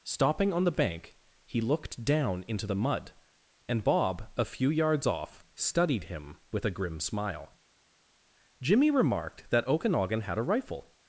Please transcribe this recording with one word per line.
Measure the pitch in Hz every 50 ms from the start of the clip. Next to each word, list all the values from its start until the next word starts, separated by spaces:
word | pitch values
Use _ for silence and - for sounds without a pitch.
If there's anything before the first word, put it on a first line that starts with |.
| _
Stopping | - - - 139 139 156 - 202 202
on | 170 175 185
the | 180
bank, | 147 - 143 95 85 85 - - - - _ _ _ _ _
he | - - 113
looked | 113 113 143 165 - - - - 113
down | 131 147 156 143 107 92 92 92
into | - 113 101 113
the | 101 117
mud, | 98 113 139 135 82 76 - - - _ _ _ _ _ _ _ _ _ -
and | 123 117 104
Bob, | 131 165 185 131 92 92 - - - -
a | - 110
few | - - - 127 139
yards | 160 156 156 156 156 143 -
off, | 123 90 76 78 - - - - _ _
studied | - - - - 170 175 165 135 101 85
him | - 90 78 73 73 73 - _ _
with | - 101 -
a | 107
grim | 87 95 95 85 80 80
smile. | - - - 104 104 101 80 76 78 - - _ _ _ _ _ _ _ _ _ _ _ _ _ _ _ _ _ _ _ _ _
Jimmy | 127 131 196 247 294 302
remarked | 285 277 202 135 104 85 80 80 - - - -
that | - 120 117 127
Okanagan | 143 160 - 226 170 113 95 92 110 113
had | 104 98 87 104
a |
rifle. | 120 147 202 262 - - - 123 - _ _ _ _